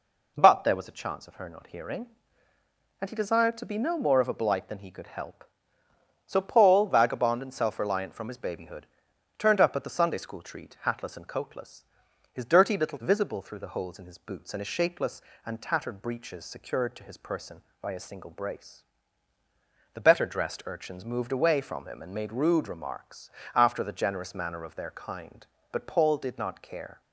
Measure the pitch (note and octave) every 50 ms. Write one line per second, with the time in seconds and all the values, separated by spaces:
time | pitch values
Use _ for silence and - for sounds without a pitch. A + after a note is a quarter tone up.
0 | _ _ _ _ _ _ _ C#3+ D3+ F#3+ C3 - - A#2 G2 F#2 F#2 - - -
1 | - G#2 D2+ - - - - - F#2+ E2+ E2 D#2+ - - - E2+ D#2+ F2+ B2 F#3+
2 | B3 A#3 _ _ _ _ _ _ _ _ _ _ _ _ _ _ _ _ _ _
3 | G3+ F#3+ - G#3+ G#3 G3 A3+ A3+ A3+ A3+ A3+ A#3 G3+ F#3 G#3 G#3+ A#3+ D#4+ F4 D#4+
4 | A3+ D3+ C3+ C3 A#2+ B2+ A2+ - A2+ G#2+ G2 F#2+ - - G#2+ G2 G2+ F#2+ F#2 F#2
5 | E2+ - - F#2 D2 D#2+ - _ - _ _ _ _ _ _ _ _ _ _ _
6 | _ _ _ _ _ - - G3 F#3+ - - A#3 G#3 F#3 F#3 G3+ G#3+ F3+ B2+ A#2
7 | A#2 A#2 B2+ A#2+ B2+ A#2 A#2 A#2+ C3+ C3+ - - A#2+ A2 - - G#2 G#2 G2 F#2+
8 | F#2+ F2+ - - A2 A2 B2 - - F#2 F2 E2 E2 D#2 E2+ D2+ - _ _ _
9 | _ _ _ _ _ _ _ - - G#3+ G#3+ G3+ F3+ - - C#3 - - - -
10 | E3+ E3+ A2+ F#2 - - - F2 E2+ - - F2 D#2+ - - - - B2 A#2 -
11 | - F2+ - - F2 - - - G#2 - - - - - - - _ _ _ _
12 | _ _ _ _ _ _ _ B2+ A#2+ B2 E3 F3+ F#3+ - G3+ E3+ D#3 - - -
13 | A2+ C#3 G3+ D4+ G3+ C#3+ A2 G2 - - G#2+ G2 G2 F2+ - G#2 F#2 F2+ F2 -
14 | F#2 F2 F2 - _ - G2+ E2 - - - G2+ G2+ - - - E3+ F3 F3 -
15 | D3+ A#2 - - _ - - - _ A#2 A2+ A2 - - E3+ D3+ - B2+ G#2 G2+
16 | - A#2+ A#2+ A#2 - - F#2+ F2 - - - - - - - C3 B2 A#2 A#2+ -
17 | G#2+ A2 G#2 - - - G2+ F#2 - - - - _ _ _ _ - G#2 F#2+ F#2
18 | - - G#2+ F#2+ - E2 E2 - G2+ G2+ E2+ - - - - - _ _ _ _
19 | _ _ _ _ _ _ _ _ _ _ _ _ _ _ _ _ _ _ _ A2+
20 | G#2 D#3 E3+ - B2+ F2+ - F#2+ E2+ D#2 - - - G2+ F#2 - - - F#2 F#2
21 | G2 A#2 A#2+ B2 A#2+ A#2+ C3+ B2+ D3+ E3 D#3 C#3 - - - C#2 C#2+ - A#1+ B1
22 | D#2 F2+ F#2+ G#2+ G#2+ G2+ A2 B2 D3 E3+ F3 D#3+ B2 G2+ F2+ E2 D#2 C2+ A#1+ -
23 | - _ - - - - - - - - - B2 A#2+ A#2 - - G#2 G2 F#2+ -
24 | A2 G2+ G2+ F#2 F2+ F2+ - F#2+ F2 E2+ E2+ E2+ E2 D#2+ - - F2 E2 _ -
25 | - - F#2+ F2+ E2 - - A#2 - _ _ _ _ _ - B2+ - - - F3
26 | D#3 D#3 D3+ C3+ C3+ B2+ A#2+ - A2 F#2+ F2+ - - - - E2+ E2 F2 - -
27 | _ _